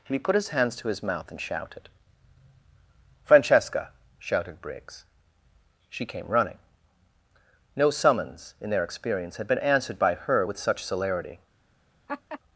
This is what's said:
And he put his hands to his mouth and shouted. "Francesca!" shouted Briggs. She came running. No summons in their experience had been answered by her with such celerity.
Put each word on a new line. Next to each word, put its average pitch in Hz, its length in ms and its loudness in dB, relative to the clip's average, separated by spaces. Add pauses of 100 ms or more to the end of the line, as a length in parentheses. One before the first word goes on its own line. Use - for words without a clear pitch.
And 139 80 -2
he 135 40 -2
put 190 160 0
his 208 140 0
hands 123 280 0
to - 100 -8
his 107 160 -4
mouth 90 260 -6
and 78 100 -14
shouted. - 500 -10 (1300)
"Francesca!" - 680 6 (260)
shouted 87 440 -4
Briggs. - 440 -14 (840)
She - 160 -8
came - 220 -10
running. 110 300 2 (1160)
No 143 160 4
summons 95 680 0
in 107 120 -6
their 98 120 2
experience 90 540 -6
had 107 100 -8
been 127 120 0
answered 135 400 0
by 92 160 4
her 110 300 0
with 95 160 -4
such - 260 -2
celerity. 92 560 -4 (1160)